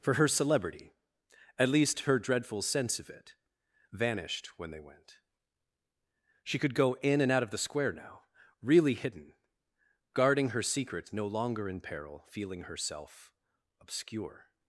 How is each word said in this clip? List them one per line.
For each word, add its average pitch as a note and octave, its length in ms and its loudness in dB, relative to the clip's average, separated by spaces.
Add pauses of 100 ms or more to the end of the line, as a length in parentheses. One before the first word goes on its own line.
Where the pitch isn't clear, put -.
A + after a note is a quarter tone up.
For C3 140 2
her D3+ 120 6
celebrity, C3+ 640 0 (640)
at B2+ 100 6
least D3 320 4
her C3+ 160 4
dreadful A#2 460 0
sense - 360 -2
of G#2+ 100 -14
it, - 260 -20 (560)
vanished G#2 640 -4
when E2 140 -10
they D#2 80 -12
went. - 400 -20 (1200)
She - 140 -4
could C3+ 160 0
go B2+ 280 4
in C#3+ 180 4
and C3 120 4
out B2+ 120 4
of G2+ 80 -6
the G#2+ 60 -6
Square C3+ 360 -2
now, - 300 -16 (380)
really C#3+ 320 6
hidden, D#2 420 -8 (760)
guarding C3+ 360 4
her A2 120 -2
secret, G2 500 -4
no G#2 160 -4
longer A2 400 -2
in F#2 140 -6
peril, D2 440 -12
feeling F#2+ 360 -8
herself - 720 -10 (480)
obscure. - 680 -10 (180)